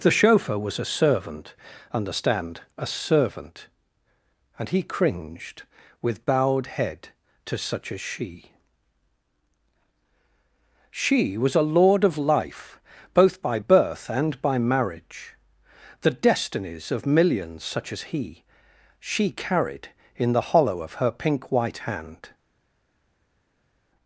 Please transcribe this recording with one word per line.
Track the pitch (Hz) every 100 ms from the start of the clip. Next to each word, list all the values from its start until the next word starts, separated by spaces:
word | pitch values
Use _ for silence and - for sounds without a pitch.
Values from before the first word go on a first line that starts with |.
The | 180
Chauffeur | - 214 226 - 104
was | 104 -
a |
servant, | - - 156 110 85 76 - - - - -
understand, | 113 95 - - 104 85 85 -
a | - 135
servant. | - - 156 117 - 76 - - _ _ _ _ _ _ _ _ -
And | 110
he | 185
cringed, | 180 - 175 90 80 82 - - - _ - _
with | 120 110
bowed | - 131 131 135
head, | 127 - 104 82 - _ _ _
to | -
such | 113 - 95 -
as | 98
she. | - - 104 87 - _ _ _ _ _ _ _ _ _ _ _ _ _ _ _ _ _ _ _ _ _ _ _ _
She | - - 269 123 101
was | 131
a | 160
lord | 156 160 185 196
of | 190 151
life, | 143 143 76 - - - _ - -
both | - 190 -
by | 131 113
birth | - 185 92 82 -
and | 117 156 135
by | 143 131
marriage. | 117 131 107 82 _ - - - _ _ _ - - -
The | 160
destinies | 127 233 185 - 113 95 82 -
of | 120 139
millions, | 151 175 110 82 82
such | - - -
as | 104 -
he, | 160 92 - _ _ _ _ _ _
she | - - 202
carried | - - 180 92 69 - _ _
in | - 120
the | 120 -
hollow | 175 127 90
of | 78
her | - 123
pink | - 160 139 -
white | 127 117 -
hand. | - 95 80 80 - _ _ _ _ _ _ _ _ _ _ _ _ _ _ _ _ _